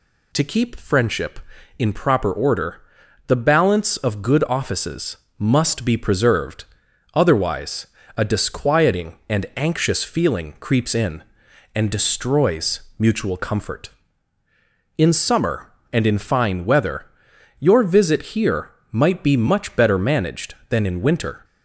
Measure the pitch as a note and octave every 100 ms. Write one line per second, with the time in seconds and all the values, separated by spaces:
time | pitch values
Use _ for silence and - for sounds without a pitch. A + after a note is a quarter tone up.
0 | _ _ _ - C#3+ A3 A#3+ - - D3
1 | A2+ - D#2+ - - - - - G#2+ G2
2 | - C3 G#2 F#2+ C#3 G2 E2 - _ _
3 | _ _ - B2+ A#2 D3+ F#3+ G#3 G3+ -
4 | B2 G#2 G2 D3+ D3+ C3 B2+ F2+ - D2
5 | - - _ _ G#2 C#3+ D#3+ - A#2+ A2+
6 | - F#2 A#2+ F2+ C2 - - _ _ _
7 | _ D3 F3 A2+ F2 C#2+ D2 - - _
8 | - - G#2+ G#2 - - C#3+ D#3+ D3+ F#2
9 | E2 - - G#2 - - D#3 E3 - F#2+
10 | - - E3+ G2 D2+ - - B2 A#2+ A#2
11 | G#2 D#2+ - _ _ - _ G#2+ G#2+ G#2
12 | - - B2 D3 B2 D#2+ - - - -
13 | A2 G#2+ G2+ F2+ - G#2 - A#1+ - _
14 | _ _ _ _ _ _ _ _ _ -
15 | D#3+ D#3+ - A#3+ F#2+ C2+ - _ _ A#2+
16 | A2 G#2 - C3 A2+ F#2 F2+ C#3+ G2 C2+
17 | - _ _ _ _ _ D3 A#3+ G3 F#3+
18 | F3 D#3 - G#3+ G3 E2 - _ _ G#2+
19 | D#3 F#3 D3 C3+ A2 G3+ - - A2+ F#2+
20 | G#2 D3 F2 - - - _ A#2 G2 F2+
21 | A#2 E3+ D2+ - _ _